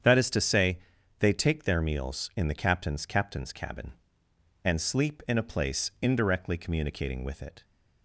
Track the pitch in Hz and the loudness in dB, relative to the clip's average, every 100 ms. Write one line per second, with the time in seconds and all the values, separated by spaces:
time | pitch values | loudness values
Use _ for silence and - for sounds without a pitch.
0 | - 127 123 110 - 107 92 87 - _ | 6 6 4 0 2 2 2 0 -12 _
1 | _ _ 107 - - 156 - 85 80 73 | _ _ 2 4 0 0 0 2 2 -2
2 | 65 - - - 78 73 95 90 - 73 | -4 -8 -8 -2 -2 0 0 0 0 -6
3 | - 101 101 69 65 - - - - - | -2 -2 -2 -8 -10 -10 -10 -10 -12 -16
4 | _ _ _ _ _ _ 95 82 - 127 | _ _ _ _ _ _ 0 0 0 0
5 | 151 147 - 117 113 - 69 65 - _ | 0 -4 -2 -2 -2 -2 -2 -2 -8 _
6 | 123 123 104 92 - 85 - 82 73 - | 0 2 2 0 -2 -4 -2 -2 -2 -4
7 | 69 64 67 69 69 - _ _ _ _ | -6 -4 -6 -8 -12 -16 _ _ _ _